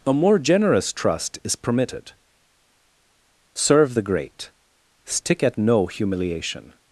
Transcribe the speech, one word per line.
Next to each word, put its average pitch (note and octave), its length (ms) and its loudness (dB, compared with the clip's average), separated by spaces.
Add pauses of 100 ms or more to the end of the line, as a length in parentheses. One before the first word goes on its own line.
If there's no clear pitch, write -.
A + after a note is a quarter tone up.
A C3+ 60 4
more F3+ 260 4
generous D#3 540 2
trust - 500 -2
is - 120 -4
permitted. - 580 -4 (1400)
Serve C#3+ 440 0
the A#2 60 0
great. F#2 500 -8 (540)
Stick - 360 -4
at C3 160 0
no G#2+ 300 2
humiliation. F2+ 880 -6 (180)